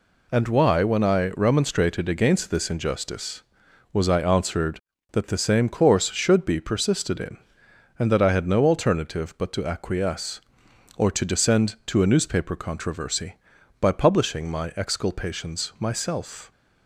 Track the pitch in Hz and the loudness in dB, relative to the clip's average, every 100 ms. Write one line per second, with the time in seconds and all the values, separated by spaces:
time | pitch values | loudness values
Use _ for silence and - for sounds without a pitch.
0 | _ _ _ 123 113 120 151 85 104 107 | _ _ _ -2 2 2 4 4 2 2
1 | 101 98 92 - 104 147 143 - 85 - | 2 2 0 0 2 2 0 2 0 0
2 | 87 85 117 185 - 80 - 82 78 65 | -4 0 2 2 0 -4 -2 -4 -4 -6
3 | - 67 - - _ _ _ _ _ 104 | -8 -10 -12 -14 _ _ _ _ _ 0
4 | 92 87 82 92 - 85 80 78 _ _ | 2 2 4 2 2 -2 -4 -6 _ _
5 | _ 107 - 98 - 110 120 - 160 95 | _ -4 -2 -4 0 2 0 4 4 4
6 | - - - 185 - 80 - 107 - 196 | 2 -4 2 2 2 -4 -2 -4 -2 -2
7 | - 90 - - _ _ _ _ _ _ | -4 -6 -8 -12 _ _ _ _ _ _
8 | 117 107 98 92 87 101 147 160 - 82 | 2 4 4 2 2 2 2 2 0 0
9 | 76 85 80 - 90 - 71 85 - 92 | -2 -6 -8 -6 -6 -4 -6 -6 -4 -2
10 | 95 78 - - _ _ _ _ _ - | -2 -4 -10 -12 _ _ _ _ _ -2
11 | 104 - 95 92 - 110 110 - - 107 | 0 0 -2 0 2 4 2 -2 -2 2
12 | 95 143 - 92 - 87 - 82 - 78 | 4 4 2 -2 -4 -10 -8 -8 -8 -8
13 | 67 - 85 - _ _ _ _ 101 90 | -6 -6 -8 -16 _ _ _ _ 0 4
14 | 160 190 - 80 82 80 82 - 95 - | 4 4 -2 -6 -6 -6 -6 -6 -6 -4
15 | 95 - 90 80 85 82 - - 110 113 | -4 -4 -8 -8 -10 -8 -10 -6 -6 -4
16 | - 147 - - - _ _ _ | -6 -6 -8 -18 -20 _ _ _